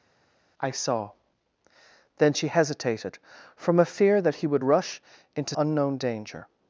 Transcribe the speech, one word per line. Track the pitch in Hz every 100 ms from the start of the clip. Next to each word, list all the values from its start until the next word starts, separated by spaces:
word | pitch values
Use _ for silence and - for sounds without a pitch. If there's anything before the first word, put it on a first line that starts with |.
| _ _ _ _ _ _
"I | 139
saw" | - - 117 101 _ _ _ _ _ _ _ _ _ _ _
Then | 147
she | 143 156
hesitated | 170 147 143 127 113 95 - _ - - _
from | - 175
a |
fear | 170 - 202 202
that | 170 -
he | 156
would | 143
rush | 131 156 - - _ - _
into | - 143
unknown | 147 151 151 139 131
danger. | 131 110 107 80 - _